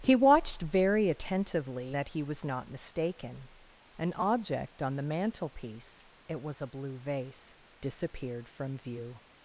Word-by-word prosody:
He 260 - +9
watched 275 - +8
very 190 +4 +5
attentively 145 -8 -1
that 140 0 -1
he 155 - -3
was 150 0 -3
not 130 -4 -4
mistaken. 135 -2 -3 0.5
An 170 +2 -1
object 210 -1 0
on 135 0 -1
the 140 - -3
mantelpiece 150 - -4 0.2
it 160 -3 -5
was 150 -2 -6
a 140 - -4
blue 135 +1 -8
vase 135 0 -5 0.3
disappeared 130 -5 -5
from 135 -1 -6
view. 120 -2 -10
145 Hz, 140 wpm, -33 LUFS, 130-175 Hz, 0.5 s, He